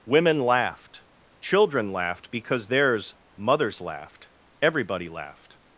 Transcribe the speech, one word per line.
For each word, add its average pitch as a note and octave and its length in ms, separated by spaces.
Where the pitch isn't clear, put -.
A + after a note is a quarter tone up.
Women D#3 360
laughed; A#2+ 640
children C#3 540
laughed F2 380
because A#2+ 360
theirs B2 500
mothers A#2 440
laughed; D#2 480
everybody G2+ 480
laughed. D#2 500